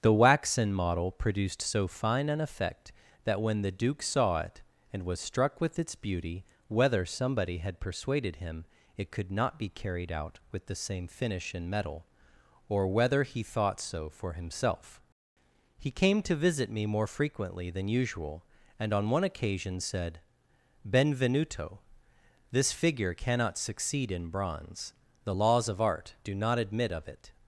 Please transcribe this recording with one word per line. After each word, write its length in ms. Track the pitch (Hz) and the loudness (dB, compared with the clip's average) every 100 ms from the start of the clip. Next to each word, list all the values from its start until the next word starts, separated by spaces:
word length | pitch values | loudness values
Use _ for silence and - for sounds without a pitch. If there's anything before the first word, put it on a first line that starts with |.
The 120 | 113 | 8
waxen 600 | 107 123 147 - - 107 | 10 10 8 4 0 2
model 380 | 95 87 85 90 | 2 2 2 0
produced 500 | - 113 101 95 - | -2 -2 0 -2 -2
so 260 | - 107 95 | -2 0 0
fine 400 | - 110 127 147 | -2 0 0 0
an 120 | 151 | -2
effect, 500 | 156 - 92 - - - - _ | -4 -2 -4 -4 -20 -20 -20 _
that 180 | - 101 | -2 0
when 200 | 110 107 | 2 2
the 100 | 98 | 0
Duke 300 | 95 120 147 | 0 0 0
saw 380 | - 143 110 82 | -2 2 4 2
it 240 | 82 - - _ _ | -2 -10 -20 _ _
and 140 | 98 | -6
was 140 | 90 87 | -4 -4
struck 420 | - - 139 - | -4 0 0 0
with 160 | 165 - | -4 -2
its 160 | 165 | -6
beauty 500 | - 104 90 82 87 - _ _ | -6 -4 -4 -4 -8 -12 _ _
whether 360 | 110 131 110 | 2 4 2
somebody 520 | 90 - 127 123 90 87 | -2 -2 0 0 0 -2
had 220 | 95 85 | -6 -6
persuaded 580 | 95 - - 143 107 78 | -8 -6 -2 -2 -2 -6
him 280 | 85 80 82 _ _ - | -8 -8 -12 _ _ -10
it 140 | 98 | -6
could 200 | - 92 | -6 -4
not 280 | 98 127 156 | 0 -2 -2
be 100 | 101 | -8
carried 420 | - 104 87 87 | -6 -6 -4 -4
out 280 | 80 78 - _ | -6 -6 -12 _
with 140 | 92 | -10
the 100 | - | -8
same 320 | 92 - 95 87 | -8 -6 -6 -6
finish 460 | - 120 92 - | -6 -4 -4 -6
in 160 | 90 85 | -6 -4
metal, 360 | 104 76 78 - _ - - _ _ - | -4 -4 -10 -16 _ -20 -20 _ _ -2
or 200 | 101 95 | 0 2
whether 340 | 104 123 139 | 2 4 2
he 220 | 127 120 | 0 -4
thought 360 | 107 113 101 - | -4 0 0 0
so 300 | - 85 78 | -8 -6 -8
for 240 | - 90 | -8 -8
himself 680 | 80 85 - 123 85 - - _ _ _ _ _ _ _ _ | -6 -8 -2 0 0 -8 -20 _ _ _ _ _ _ _ _
he 140 | 139 | -8
came 320 | - 190 208 | 2 4 4
to 120 | - | 2
visit 340 | 160 175 151 107 | 2 2 2 -2
me 160 | 107 | 0
more 220 | 104 107 107 | 0 0 -2
frequently 640 | - 147 - 92 90 87 | 0 -2 -2 -6 -4 -6
than 160 | 90 98 | -2 0
usual, 560 | 120 123 - 76 78 _ - - - | 0 0 -4 -8 -8 _ -20 -20 -6
and 140 | 107 | 0
on 180 | 101 107 | 2 2
one 120 | 143 | 2
occasion 560 | 190 - 107 95 95 92 | 0 -2 -2 -2 -4 -6
said: 400 | - 92 87 80 _ _ _ _ _ _ | -4 -4 -4 -8 _ _ _ _ _ _
"Benvenuto, 960 | 110 127 147 131 127 135 160 - - 101 _ - _ _ _ _ _ | 2 4 4 4 2 2 0 -4 -8 -10 _ -20 _ _ _ _ _
this 200 | 123 135 | 0 2
figure 420 | - 170 135 95 | 2 0 2 -2
cannot 440 | 87 - 123 113 - | 0 0 2 0 -2
succeed 540 | - 101 - 147 120 | -8 -4 -4 -2 -2
in 180 | 90 85 | -4 -4
bronze; 640 | 95 95 76 73 - - _ _ _ | -2 -2 -4 -10 -12 -14 _ _ _
the 100 | - | -4
laws 340 | 95 107 120 117 | 2 6 6 2
of 140 | 95 | 2
art 340 | 110 78 - - | 2 0 -6 -12
do 100 | - | -6
not 240 | 98 110 120 | -2 0 0
admit 360 | 104 107 117 | 0 -2 -2
of 160 | 82 73 | -2 -8
it." 240 | 64 - - | -16 -20 -20